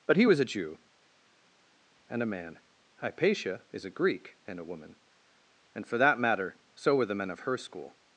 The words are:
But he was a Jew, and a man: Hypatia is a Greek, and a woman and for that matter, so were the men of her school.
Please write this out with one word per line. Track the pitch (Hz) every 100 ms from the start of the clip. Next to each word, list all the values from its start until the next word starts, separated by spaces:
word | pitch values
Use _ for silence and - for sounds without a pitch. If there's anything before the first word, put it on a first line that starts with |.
But | - 156
he |
was | 240 156
a |
Jew, | 123 104 80 80 _ _ _ _ _ _ _ _ _ _ _ _ _
and | 120
a | 117
man: | 95 85 80 _ _ _ _
Hypatia | 123 - 185 214 - 95 _
is | 104
a | 95
Greek, | - 180 98 - _ -
and | 90
a |
woman | 82 85 76 - _ _ _ _ _ _ _ 107
and | 104
for | 117
that | 139 120
matter, | 120 98 92 - _
so | - 156 139
were | 110
the |
men | 101 95
of | 85
her | - 127
school. | - 92 67 _ _